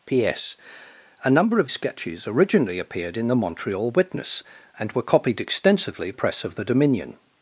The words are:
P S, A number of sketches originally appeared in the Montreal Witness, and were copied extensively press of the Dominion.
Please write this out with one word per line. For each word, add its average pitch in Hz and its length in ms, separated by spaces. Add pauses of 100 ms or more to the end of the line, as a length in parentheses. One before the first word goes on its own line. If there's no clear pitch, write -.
P 123 200
S, - 300 (680)
A 131 60
number 208 300
of 143 120
sketches - 560
originally 117 520
appeared 87 400
in 117 80
the 123 80
Montreal 101 560
Witness, - 520 (360)
and 107 140
were 123 100
copied 135 360
extensively 110 720
press - 320
of 87 100
the 107 100
Dominion. 120 540 (240)